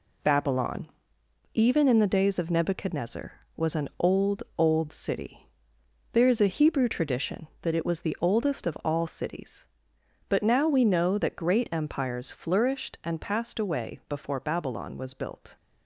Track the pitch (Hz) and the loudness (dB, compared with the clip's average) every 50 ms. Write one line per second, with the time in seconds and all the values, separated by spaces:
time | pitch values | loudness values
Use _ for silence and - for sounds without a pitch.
0 | _ _ _ _ _ 151 143 143 143 147 127 127 120 - - - 151 - _ _ | _ _ _ _ _ 2 2 4 2 2 0 0 0 -2 -4 -6 -10 -10 _ _
1 | _ _ _ _ _ _ _ _ _ _ _ 226 220 240 254 302 294 269 233 226 | _ _ _ _ _ _ _ _ _ _ _ 2 2 4 4 4 4 6 6 4
2 | 214 185 196 190 196 202 196 - 165 165 170 165 165 190 190 - - 180 170 143 | 4 4 4 2 2 2 0 0 -2 0 0 2 2 0 -2 -2 -4 -4 -4 -4
3 | 120 - - - - - - _ _ _ _ - 165 160 - 156 147 - _ _ | -6 -6 -8 -10 -10 -12 -16 _ _ _ _ -2 -2 0 0 -2 -4 -4 _ _
4 | - 180 190 196 196 202 202 202 - _ _ - 165 160 160 160 160 156 - - | 2 2 4 2 2 0 -2 -4 -6 _ _ 2 2 4 4 2 0 -2 -8 -10
5 | - - 143 - 69 - - - _ _ _ _ _ _ _ _ _ _ _ _ | -6 -6 -4 -4 -6 -12 -12 -20 _ _ _ _ _ _ _ _ _ _ _ _
6 | _ _ - 233 247 254 247 - 208 190 - - 294 320 - 277 254 233 - - | _ _ 2 4 4 4 4 4 2 0 4 4 4 4 4 2 0 0 0 -2
7 | 165 135 127 127 - - - - 160 - _ _ - 170 160 160 - 175 175 - | -2 -2 -2 -4 -4 -6 -8 -12 -12 -18 _ _ -4 -2 -2 0 0 0 -2 0
8 | - 165 - - - 175 202 233 233 285 269 - - 170 - - - 160 160 165 | -2 -4 -2 0 0 2 2 2 2 0 -2 0 -4 -6 -6 -2 -2 -2 0 0
9 | 170 160 - - - - - - - - - - - _ _ _ _ _ _ _ | -2 -4 -4 -6 -6 -6 -6 -10 -14 -14 -18 -20 -20 _ _ _ _ _ _ _
10 | _ _ _ _ _ _ 202 190 - 214 240 262 302 320 285 262 247 214 185 170 | _ _ _ _ _ _ 0 2 2 2 2 4 2 2 4 4 4 4 4 4
11 | 175 180 196 208 180 - - - 165 170 190 233 254 - - 160 156 147 - - | 2 2 2 0 -2 -2 -4 -2 0 2 2 2 0 -2 -2 -4 -4 -4 -4 -4
12 | 135 127 123 123 127 - - _ - 160 175 202 233 262 269 262 - - - - | -4 -2 -4 -4 -6 -8 -12 _ -2 0 2 2 2 0 -2 -4 -8 -12 -14 -8
13 | - 175 165 160 - - 202 226 233 - - - 214 190 160 123 113 107 - 127 | -6 -6 -6 -4 -4 -4 -4 -4 -4 -6 -4 -4 -2 -2 -2 -2 -2 -6 -8 -14
14 | _ _ 143 143 - - 143 127 _ 147 160 175 160 139 113 107 76 - 131 135 | _ _ -8 -8 -4 -6 -6 -4 _ -2 -4 -2 -2 -4 -4 -4 -8 -8 -8 -8
15 | 131 127 - _ 135 - - _ _ - - _ _ _ _ _ _ | -8 -8 -6 _ -6 -8 -8 _ _ -20 -20 _ _ _ _ _ _